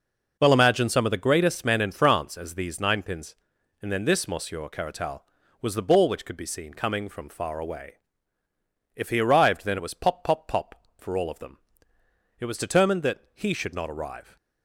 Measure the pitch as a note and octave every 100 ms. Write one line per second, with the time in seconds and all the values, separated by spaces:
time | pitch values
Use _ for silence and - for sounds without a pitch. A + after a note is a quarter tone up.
0 | _ _ _ _ C#3+ C3 B2 A#2+ A#2 C3
1 | A2 G2+ B2+ D3+ F3 - A#2+ A2+ G#2 -
2 | D3 G2+ C#2 - F2 E2+ F2+ D#2+ G2+ G#2+
3 | F#2+ E2+ D2+ _ _ _ _ _ G#2 F#2+
4 | A#2 F#3 - E2+ - E2 D2+ - D#2 -
5 | D#2 C#2+ _ _ _ _ A#2 G2+ F#2 F3+
6 | E3+ G2 - - E2 - D2+ - A2+ G#2
7 | G2+ - D2 - E2+ D#2 E2 D2+ C#2 _
8 | _ _ _ _ _ _ _ _ _ -
9 | A2+ A#2+ A2+ D3 C#3 F#2 G#2 G2 E2+ -
10 | F#3 - - D#3+ - - - - _ _
11 | - F#2 E2+ D2+ C2 C#2 _ _ _ _
12 | _ _ _ _ A#2+ A#2 A2 F3 F#3+ F#3+
13 | C3+ - _ _ G#3 F3+ F2+ F2 D#2+ D2+
14 | D2 B1 - _ _ _